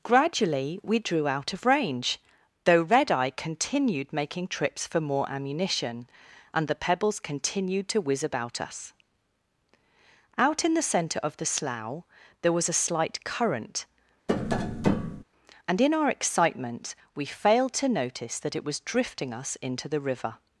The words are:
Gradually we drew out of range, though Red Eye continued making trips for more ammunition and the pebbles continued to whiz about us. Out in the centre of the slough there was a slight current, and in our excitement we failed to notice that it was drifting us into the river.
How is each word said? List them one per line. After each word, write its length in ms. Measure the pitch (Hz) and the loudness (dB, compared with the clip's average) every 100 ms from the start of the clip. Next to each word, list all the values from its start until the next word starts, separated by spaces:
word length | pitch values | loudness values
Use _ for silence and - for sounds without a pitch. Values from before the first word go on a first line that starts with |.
Gradually 760 | - 247 330 - 196 139 139 180 | 6 4 4 0 0 0 -2 -6
we 160 | - 226 | 0 0
drew 300 | - 165 147 | 2 0 0
out 260 | 135 - | -2 -4
of 120 | 185 | -2
range, 540 | 247 285 208 123 - - _ _ _ _ | 2 2 2 -2 -4 -6 _ _ _ _
though 180 | - 170 | 4 6
Red 300 | 165 240 285 | 6 4 6
Eye 180 | 147 131 | 2 2
continued 840 | - 160 160 - 285 269 147 135 | -2 -8 -4 -2 0 2 0 -2
making 360 | 151 151 175 185 | -4 -4 -6 -6
trips 400 | - 151 - - | -2 -2 -2 -2
for 120 | 170 | -2
more 300 | 151 139 127 | 0 0 -2
ammunition 800 | 139 139 147 185 - 131 117 123 - - - - | -4 -4 -2 -2 -2 -4 -6 -12 -20 -20 -20 -4
and 140 | 165 156 | -2 0
the 140 | 147 | -2
pebbles 380 | - 180 214 208 | 0 2 2 -2
continued 680 | - 143 - 202 185 190 196 | -6 -4 -4 -2 -2 -2 0
to 100 | 220 | -2
whiz 240 | 143 139 | 0 -2
about 380 | 151 127 117 - | -2 -4 -6 -6
us. 320 | - - - _ _ _ _ _ _ _ _ _ _ _ _ _ _ - | -8 -10 -16 _ _ _ _ _ _ _ _ _ _ _ _ _ _ 2
Out 260 | 277 311 | 2 4
in 100 | 339 | 2
the 160 | 330 - | 2 2
centre 300 | 190 165 - | 0 0 -2
of 140 | - - | -4 -4
the 100 | - | -4
slough 580 | - 147 117 110 151 - - - _ | -2 -4 -6 -8 -10 -12 -20 -20 _
there 120 | 170 | 0
was 180 | 170 165 | 2 0
a 140 | 170 | 0
slight 400 | - 165 165 - | 0 0 -2 -4
current, 640 | - - 233 123 - - - _ _ _ - - - - - - - - - - - _ _ - - | -8 -2 0 0 -4 -10 -10 _ _ _ -2 -2 0 -2 -4 0 2 2 -2 -10 -18 _ _ -12 -4
and 140 | 185 | 2
in 120 | 277 | 4
our 160 | 311 285 | 4 2
excitement 840 | - - - 165 - 123 120 - - _ | 0 -2 4 2 2 -6 -8 -12 -16 _
we 120 | - | -8
failed 480 | 139 - 208 233 262 | -8 2 6 6 4
to 160 | - 269 | 0 2
notice 500 | 190 123 - 117 - | 2 0 -4 -8 -4
that 160 | 151 | -4
it 80 | 156 | -2
was 160 | 143 143 | -4 -6
drifting 540 | - 240 247 - 135 | -2 -2 -2 -4 -6
us 240 | 117 135 - | -6 -8 -6
into 320 | 131 127 143 | -4 -4 -2
the 100 | 147 | -2
river. 380 | 139 127 113 113 _ _ | -2 -2 -4 -8 _ _